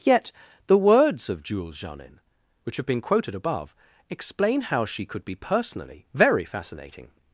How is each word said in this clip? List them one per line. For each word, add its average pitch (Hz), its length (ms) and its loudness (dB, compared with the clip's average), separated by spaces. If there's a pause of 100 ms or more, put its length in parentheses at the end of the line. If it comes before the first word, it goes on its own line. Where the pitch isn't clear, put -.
Yet - 280 4 (360)
the 196 100 8
words 208 520 4
of 85 140 -6
Jules 85 340 -6
Janin, 71 420 -14 (440)
which - 140 -8
have 135 80 -6
been 123 160 -2
quoted 202 340 0
above, 98 400 -6 (340)
explain 220 520 -2
how 131 240 -2
she 101 200 -8
could - 200 -10
be 95 100 -8
personally 95 800 -6
very 170 320 2
fascinating. 71 640 -12 (240)